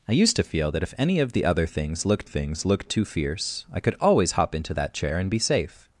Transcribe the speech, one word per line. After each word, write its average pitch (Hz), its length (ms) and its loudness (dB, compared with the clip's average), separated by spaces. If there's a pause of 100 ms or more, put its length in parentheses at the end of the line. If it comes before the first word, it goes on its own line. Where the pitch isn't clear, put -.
I 104 60 0
used 208 220 4
to - 80 2
feel 76 280 0
that 80 120 0
if - 140 -6
any 170 220 0
of 131 140 -2
the - 120 2
other 85 200 2
things 78 400 -4
looked 101 240 0
things 73 420 -6
looked 95 260 0
too 107 160 0
fierce - 680 -4
I 90 60 -4
could - 200 0
always 147 340 4
hop 82 220 0
into 80 200 -4
that 73 180 -2
chair 76 240 -2
and 95 120 -2
be 110 100 0
safe. - 480 -2 (120)